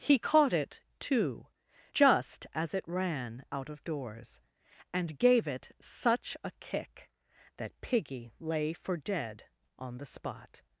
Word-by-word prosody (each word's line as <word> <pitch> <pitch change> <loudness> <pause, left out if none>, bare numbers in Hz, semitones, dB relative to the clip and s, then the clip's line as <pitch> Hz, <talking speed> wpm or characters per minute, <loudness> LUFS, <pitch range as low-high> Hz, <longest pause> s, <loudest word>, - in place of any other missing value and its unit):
He 285 -2 +8
caught 300 +3 +6
it, - - -1 0.2
too, 200 - +1 0.5
just - - +6
as 160 0 -1
it 190 - 0
ran 145 -9 -3
out 140 +1 -4
of 150 -1 -11
doors, 115 - -7 0.5
and 170 -5 -2
gave 245 -6 +7
it 130 -3 -6
such 235 0 +1
a - - -4
kick, - - -7 0.5
that - - -8
piggy 135 - -1
lay 160 -1 -1
for 180 +1 -3
dead 145 - -4 0.3
on 125 -1 -8
the 145 - -8
spot. - - -9
155 Hz, 140 wpm, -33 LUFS, 130-190 Hz, 0.5 s, He